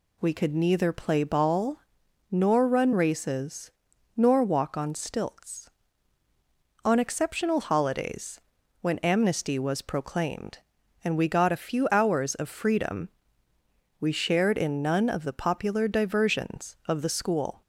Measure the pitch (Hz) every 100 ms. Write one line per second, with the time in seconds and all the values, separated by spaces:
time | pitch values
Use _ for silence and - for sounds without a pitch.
0 | _ _ 170 156 160 151 170 180 175 165
1 | - 151 147 151 156 175 233 302 _ _
2 | _ _ _ 180 190 226 254 254 254 214
3 | 160 156 - 135 143 - - _ _ _
4 | _ - 233 262 226 147 143 - 151 156
5 | - 233 175 - - - - _ _ _
6 | _ _ _ _ _ _ _ _ 220 233
7 | 240 - 320 - 339 320 - 151 139 -
8 | - - - - _ _ _ _ 180 160
9 | 175 196 220 170 - 135 135 135 - 143
10 | - 175 156 - - - _ _ _ _
11 | 175 160 165 170 180 170 - 247 269 202
12 | 220 156 135 - 147 - 214 214 - 98
13 | 180 _ _ _ _ _ _ _ _ _
14 | 151 151 - 170 190 214 156 143 151 175
15 | 233 165 151 - - - 208 214 220 214
16 | 208 208 214 - - - - - - 156
17 | 160 - - 165 127 -